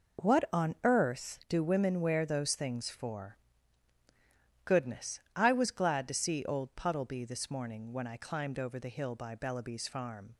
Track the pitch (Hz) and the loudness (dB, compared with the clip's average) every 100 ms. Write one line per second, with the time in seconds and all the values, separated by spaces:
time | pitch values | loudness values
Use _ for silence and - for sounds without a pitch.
0 | _ - 185 285 - 170 160 - - 247 | _ -2 4 4 4 0 0 2 4 6
1 | 135 123 - - - 170 156 190 196 180 | 4 0 -10 -14 0 0 4 4 4 2
2 | 165 160 156 147 143 - 139 120 - - | 2 2 2 0 0 -2 -2 -4 -6 -6
3 | 120 107 98 - _ _ _ _ _ _ | -6 -6 -10 -16 _ _ _ _ _ _
4 | _ _ _ _ _ _ - 180 127 107 | _ _ _ _ _ _ 4 4 4 -8
5 | - - _ - 226 254 247 - 180 139 | -10 -12 _ 2 4 6 2 2 2 2
6 | 135 139 - 151 - 139 131 - 180 156 | -2 -2 -2 -2 0 -2 -4 -4 -2 -2
7 | 127 131 120 123 - 139 120 110 113 127 | -4 -6 -6 -8 -6 -6 -6 -8 -8 -6
8 | 123 113 - 160 143 135 127 127 127 135 | -6 -8 -6 -4 -4 -4 -4 -6 -8 -6
9 | 135 120 117 113 131 123 120 117 - 135 | -6 -4 -8 -6 -4 -4 -6 -8 -6 -6
10 | 123 107 104 | -6 -8 -14